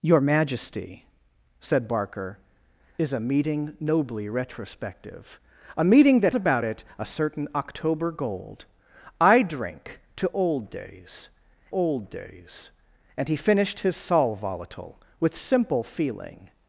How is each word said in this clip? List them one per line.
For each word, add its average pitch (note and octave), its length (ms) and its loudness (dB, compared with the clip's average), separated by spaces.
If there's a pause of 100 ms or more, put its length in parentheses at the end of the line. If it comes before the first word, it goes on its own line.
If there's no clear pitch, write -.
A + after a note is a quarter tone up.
"Your D#3+ 180 6
Majesty," C3+ 840 -2 (540)
said B2 280 0
Barker, G2+ 520 -4 (580)
"is D3+ 140 0
a B2+ 80 -2
meeting D3 580 0
nobly C3+ 500 -2
retrospective, G#2 1080 -10 (380)
a D#3+ 80 2
meeting C4 360 8
that G3+ 140 4
about D3+ 300 2
it A2 200 -4 (160)
a A2 60 -4
certain D3+ 500 -4
October D#3+ 560 -4
gold. G#2 540 -8 (560)
I A3 220 8
drink A#2+ 580 -6 (160)
to F#3+ 160 0
old D#3+ 380 0
days - 580 -12 (420)
old D3+ 400 -2
days;" - 600 -14 (460)
and C#3 120 -4
he D#3 80 0
finished G3+ 440 2
his F#3 160 0
sal C#3 380 2
volatile F2+ 680 -8 (180)
with E3 180 0
simple A3 460 2
feeling. F#2+ 680 -6 (200)